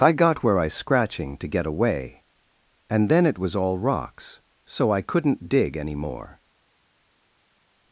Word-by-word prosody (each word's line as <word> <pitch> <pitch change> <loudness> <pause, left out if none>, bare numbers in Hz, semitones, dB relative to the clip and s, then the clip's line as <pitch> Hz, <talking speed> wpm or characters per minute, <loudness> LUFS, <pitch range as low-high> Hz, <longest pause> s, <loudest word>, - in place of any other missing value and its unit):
I 160 - +8
got 160 -2 +3
where 105 -6 +3
I 85 -3 +1
scratching 70 -2 -1
to - - -8
get 80 +2 -2
away, 70 -4 -2 0.7
and 105 -1 +2
then 170 +5 +5
it 150 - -1
was 95 0 -3
all 95 -1 0
rocks, - - -4 0.2
so - - 0
I 100 -2 0
couldn't 155 -6 -1
dig 135 -11 +1
any 75 0 -6
more. 75 0 -9
95 Hz, 150 wpm, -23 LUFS, -, 0.7 s, I